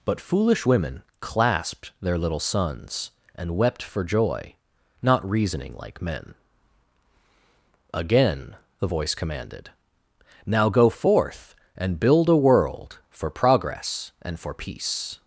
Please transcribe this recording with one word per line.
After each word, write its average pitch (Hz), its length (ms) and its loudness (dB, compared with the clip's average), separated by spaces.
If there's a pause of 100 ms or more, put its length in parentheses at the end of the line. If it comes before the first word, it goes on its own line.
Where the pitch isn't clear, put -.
But 101 160 -2
foolish 220 440 2
women 87 400 0 (160)
clasped - 720 -2 (100)
their 87 160 0
little 80 220 -2
sons - 720 -4 (240)
And 85 220 -6
wept 120 240 0
for - 220 -4
joy, 90 520 -2 (460)
not 123 260 2
reasoning 87 480 -2
like - 260 -14
men. 76 340 -8 (1600)
Again 82 640 0 (240)
the 101 80 -2
Voice 80 300 -2
commanded: 62 540 -8 (760)
'Now 107 240 2
go 120 200 6
forth - 680 0 (200)
And 90 240 -4
build 156 280 4
a 170 80 6
world 127 640 2 (100)
for - 200 -6
Progress - 840 0 (100)
and 85 180 -8
for 71 140 -8
Peace. - 640 -10 (100)